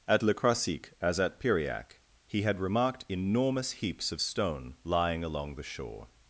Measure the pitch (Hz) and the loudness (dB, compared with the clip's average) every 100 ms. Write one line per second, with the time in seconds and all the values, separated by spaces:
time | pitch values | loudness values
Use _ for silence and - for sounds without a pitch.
0 | - 107 107 101 123 117 - 76 - - | 4 4 4 4 2 2 -2 -4 -8 -2
1 | 87 87 90 - 131 92 71 55 - - | 0 2 0 0 2 2 0 -6 -10 -20
2 | _ _ _ 104 104 95 92 110 127 123 | _ _ _ -2 0 0 0 2 0 -2
3 | - 92 95 113 131 131 127 - 101 - | -6 -2 2 2 2 0 -4 -4 -6 -4
4 | - 82 - - 98 73 64 65 82 87 | -6 -4 -4 0 0 -2 -8 -12 0 2
5 | 85 82 82 76 71 71 73 - 62 53 | 2 0 -4 -4 -6 -8 -10 -10 -10 -12
6 | - _ | -16 _